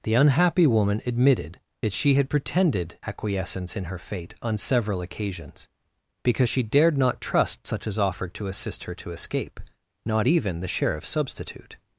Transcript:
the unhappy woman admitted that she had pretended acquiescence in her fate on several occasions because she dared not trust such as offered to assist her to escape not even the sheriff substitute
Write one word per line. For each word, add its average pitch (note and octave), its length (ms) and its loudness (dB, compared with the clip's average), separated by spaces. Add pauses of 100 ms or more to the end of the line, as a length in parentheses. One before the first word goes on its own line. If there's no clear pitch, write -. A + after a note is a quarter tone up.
the A2 120 0
unhappy D3+ 500 4
woman G#2+ 400 4
admitted A#2+ 540 2 (220)
that A2 120 0
she C#3+ 220 2
had C#3 140 2
pretended C3+ 760 0
acquiescence F#2+ 720 -2
in F#2+ 100 -2
her F2 140 -6
fate E2+ 420 -8
on A2 160 -2
several G#2 440 0
occasions F2 680 -8 (560)
because B2 260 2
she B2+ 160 0
dared D3 340 2
not C3 240 0
trust - 460 -2
such - 180 -4
as G#2 140 -4
offered F#2+ 360 -2
to G2+ 120 -6
assist - 380 -4
her F2+ 100 -6
to - 160 -10
escape F2 480 -4 (460)
not A2 200 2
even G#2+ 360 2
the F#2 60 -4
sheriff F#2 380 -2
substitute - 720 -6 (220)